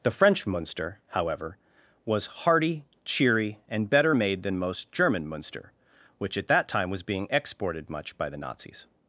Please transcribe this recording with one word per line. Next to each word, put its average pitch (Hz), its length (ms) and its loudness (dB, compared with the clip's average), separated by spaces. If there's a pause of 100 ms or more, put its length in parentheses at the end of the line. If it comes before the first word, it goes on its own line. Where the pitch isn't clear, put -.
The 117 80 2
French 196 340 4
Münster, 85 500 -4 (140)
however, 82 480 -2 (480)
was 107 200 0
hearty, 160 600 0 (200)
cheery, 110 540 2 (100)
and 107 200 -2
better 147 260 6
made 98 300 2
than 95 140 0
most 90 340 -4
German 113 340 0
Münster, - 440 -10 (480)
which 101 200 -4
at 95 100 -6
that 165 220 2
time 92 200 0
was 95 120 -4
being 98 280 -4
exported 85 600 -4
much 76 260 -10
by 76 140 -4
the 71 80 -12
Nazis. - 480 -14 (220)